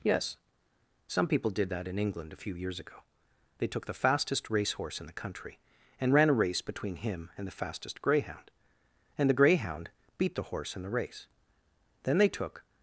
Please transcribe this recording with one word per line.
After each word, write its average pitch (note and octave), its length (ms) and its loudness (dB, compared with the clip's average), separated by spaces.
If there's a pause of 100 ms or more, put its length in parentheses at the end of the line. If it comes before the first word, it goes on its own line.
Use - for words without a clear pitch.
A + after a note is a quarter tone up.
Yes, - 340 0 (680)
some F3+ 200 0
people C3+ 240 0
did F#2+ 180 0
that F2+ 180 -4
in F#2 120 -4
England F2 340 -4
a - 80 -16
few F#2+ 140 -6
years F2+ 240 -6
ago. - 160 -14 (640)
They A#2 80 0
took - 180 -6
the - 80 -6
fastest - 560 0
racehorse G#2 500 -2
in D#2+ 60 -10
the D#2 160 -12
country, - 380 -10 (400)
and C3 160 4
ran D3+ 160 8
a D3 40 6
race F#2+ 280 4
between - 340 -6
him E2+ 420 -4
and G2+ 80 -6
the F#2+ 140 -10
fastest - 420 -8
greyhound; C3+ 500 0 (680)
and C#3 120 4
the C3+ 120 4
greyhound G#2+ 480 4 (280)
beat F2+ 180 0
the - 200 -4
horse D2+ 220 -6
in F2+ 60 -8
the F#2 60 -6
race. A2 380 -4 (760)
Then C#3 140 2
they G3+ 120 6
took - 340 -6 (200)